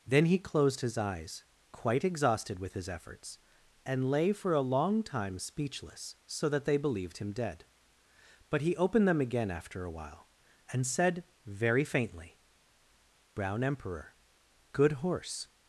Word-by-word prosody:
Then 140 +7 +7
he 180 +3 +6
closed 145 -7 +2
his 120 -3 -2
eyes, 100 -7 -4 0.3
quite 135 - 0
exhausted 115 - +1
with 95 -1 -8
his 95 -3 -7
efforts, - - -11 0.5
and 130 0 0
lay 160 +8 +4
for 200 -4 -1
a 145 - +5
long 140 +12 +2
time 100 - -5
speechless 145 - -7
so 155 - -1
that 145 -2 0
they 150 -2 +4
believed 120 - -3
him 105 -2 -6
dead. 105 -5 -6 0.8
But 150 - +1
he 175 +4 +2
opened 190 +4 +5
them 170 -5 +5
again 120 -4 0
after 90 +1 -8
a 90 - -7
while, 80 -2 -14 0.5
and 130 +1 0
said, 175 +8 +2 0.2
very 115 +7 +2
faintly: 105 - -3 0.9
"Brown 100 +3 -3
Emperor; 125 -10 -4 0.6
good 150 +2 +5
horse. 165 +4 -3
130 Hz, 150 wpm, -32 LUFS, 100-155 Hz, 0.9 s, Then